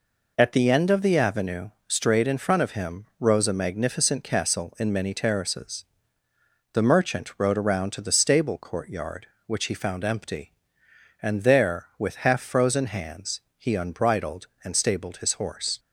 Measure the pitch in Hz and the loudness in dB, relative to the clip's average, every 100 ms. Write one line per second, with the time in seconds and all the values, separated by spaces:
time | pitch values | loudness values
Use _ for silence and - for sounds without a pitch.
0 | _ _ _ - 120 131 123 135 175 196 | _ _ _ 2 4 4 4 4 4 2
1 | 196 170 110 104 92 90 107 _ _ - | 2 2 2 0 -4 -6 -10 _ _ -2
2 | 120 110 120 135 - 185 131 107 87 87 | 2 2 2 -2 0 2 2 -2 -6 -8
3 | 107 _ 117 107 104 95 92 101 123 - | -16 _ 4 4 2 0 -2 -2 -2 0
4 | - 135 - 110 82 - 85 - 110 98 | -2 -2 -2 -2 0 -4 -6 -4 -2 0
5 | 98 98 113 104 90 - - - _ _ | -2 -2 0 0 -4 -8 -10 -16 _ _
6 | _ _ _ _ _ _ _ 113 110 175 | _ _ _ _ _ _ _ 0 4 4
7 | 180 90 92 - 101 101 104 92 98 - | 2 -8 -10 -2 0 2 0 0 -2 -6
8 | 101 - - 143 151 85 - 87 - 90 | -2 0 4 2 2 -6 -8 -8 -8 -8
9 | 78 85 - _ - 107 - 104 104 92 | -8 -10 -16 _ -8 -6 -4 -4 -4 -2
10 | 104 113 - 78 69 _ _ _ _ - | -4 -4 -6 -10 -10 _ _ _ _ -20
11 | - _ 110 107 113 135 98 87 - _ | -20 _ -4 2 6 6 4 -2 -10 _
12 | 95 - 131 127 - 127 127 135 127 104 | -4 2 2 2 0 0 2 0 -2 -6
13 | 80 85 98 - _ _ 127 101 87 82 | -8 -12 -10 -10 _ _ -4 -2 -4 0
14 | 113 107 82 90 - _ 98 85 - 92 | 2 2 -2 -10 -16 _ -6 -2 0 -2
15 | 90 - - - 95 - - - _ | -6 -6 -6 -4 -8 -6 -8 -8 _